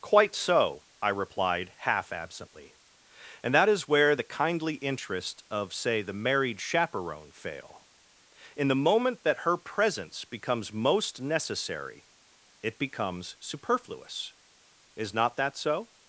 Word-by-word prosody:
"Quite 210 Hz, -1 st, +6 dB
so," -, -, +3 dB, 0.2 s
I 105 Hz, -, +3 dB
replied 95 Hz, -2 st, -1 dB
half -, -, 0 dB
absently; -, -, -11 dB, 0.7 s
"and 120 Hz, -, -1 dB
that 190 Hz, -, +8 dB
is 205 Hz, -6 st, +3 dB
where 145 Hz, 0 st, +7 dB
the -, -, -2 dB
kindly 160 Hz, -2 st, -1 dB
interest 135 Hz, -9 st, -5 dB
of, 105 Hz, -3 st, -4 dB
say, 110 Hz, -3 st, +1 dB
the 100 Hz, 0 st, -8 dB
married 125 Hz, 0 st, +1 dB
chaperone 85 Hz, -, -2 dB
fail. -, -, -13 dB, 0.7 s
In 145 Hz, -1 st, +1 dB
the 135 Hz, -, +4 dB
moment 225 Hz, -, +3 dB
that -, -, +2 dB
her 170 Hz, +1 st, +2 dB
presence 205 Hz, +2 st, -1 dB
becomes 115 Hz, -2 st, -4 dB
most 125 Hz, -, +1 dB
necessary, 155 Hz, +2 st, -3 dB, 0.5 s
it 110 Hz, 0 st, -4 dB
becomes 90 Hz, -10 st, -5 dB
superfluous. -, -, -4 dB, 0.6 s
Is 110 Hz, -2 st, -6 dB
not 115 Hz, +2 st, +2 dB
that 135 Hz, 0 st, -1 dB
so?" 155 Hz, +10 st, -2 dB
135 Hz, 130 wpm, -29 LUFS, 105-160 Hz, 0.7 s, that